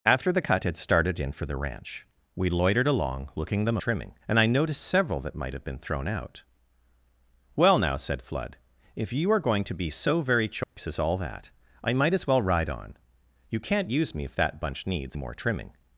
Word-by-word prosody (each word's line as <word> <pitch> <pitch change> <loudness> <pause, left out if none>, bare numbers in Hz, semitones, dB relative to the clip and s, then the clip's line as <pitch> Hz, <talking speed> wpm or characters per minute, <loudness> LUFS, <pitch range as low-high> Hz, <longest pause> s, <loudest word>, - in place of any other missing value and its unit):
After 130 +8 +6
the 185 0 +2
cut 95 - +1
had 85 -2 -2
started 90 0 +3
in 70 -1 -3
for - - -6
the 70 - -5
ranch, 70 -1 -7 0.3
we 90 0 0
loitered 95 +9 +3
along, 70 - 0
looking 100 +7 -1
them 115 0 +1
trimming, 95 - -2
and 115 +1 +5
I 110 - +7
noticed 145 +5 +2
several 185 - +2
that - - -8
might - - -6
have - - -10
been 65 - -8
thrown 65 - -4
out. - - -7 1.1
"Well, - - +8
now," 65 - +1
said - - -2
Flood, - - -8 0.4
"if 110 +1 -5
you 160 - +1
are 220 -1 +5
going 105 - +1
to - - -5
be 85 -4 -4
so 150 - +3
very 120 -5 +3
choice - - -6
as - - -5
all 85 +4 +1
that, 90 -4 -8 0.3
I 115 - +2
might 140 +8 +3
as 190 - 0
well 130 -2 +5
ride 90 -6 +1
on. - - -9 0.5
You 110 - -2
can't 200 - 0
use 155 +4 +1
me 75 -2 -5
if 70 - -11
that 75 - 0
bunch 75 -5 -5
needs 75 -7 -4
more 65 -4 -7
trimming. - - -3
100 Hz, 215 wpm, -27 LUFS, -, 1.1 s, Well